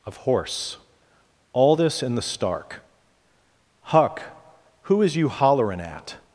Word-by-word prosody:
Of - - -14
horse, - - -3 0.7
all 135 +5 +5
this 160 -2 0
in 120 -2 -3
the 120 - -3
stark. - - -5 1.0
"Huck, 160 -1 +2 0.6
who 200 +2 +2
is 170 -5 +2
you 160 -3 +2
hollerin' 135 -10 +2
at?" 85 -3 -13
140 Hz, 125 wpm, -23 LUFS, 120-160 Hz, 1.0 s, all